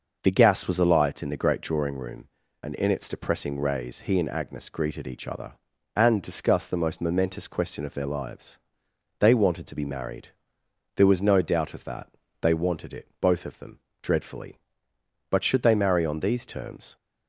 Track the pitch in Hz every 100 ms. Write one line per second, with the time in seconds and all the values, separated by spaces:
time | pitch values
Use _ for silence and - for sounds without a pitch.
0 | _ _ 95 98 113 95 - 87 87 82
1 | 73 - 71 73 80 71 - 78 71 69
2 | 60 57 58 _ _ _ - - 101 98
3 | - - - 85 - 71 71 67 62 -
4 | - 95 78 80 76 62 - - 76 78
5 | 67 62 - - - - _ _ _ -
6 | 117 107 - - - 92 - 87 82 -
7 | 85 90 92 - - - 87 - 73 -
8 | 71 71 62 50 - - _ _ _ _
9 | _ _ 107 123 98 87 - 73 69 69
10 | 58 58 - _ _ _ _ _ _ -
11 | 98 92 101 98 80 82 80 - - 58
12 | - _ _ _ 85 82 90 82 67 67
13 | - _ 90 90 73 - 55 55 _ _
14 | - 80 - 57 52 - _ _ _ _
15 | _ _ _ 95 - 127 123 107 98 90
16 | 80 78 92 120 - 67 55 50 - -
17 | _ _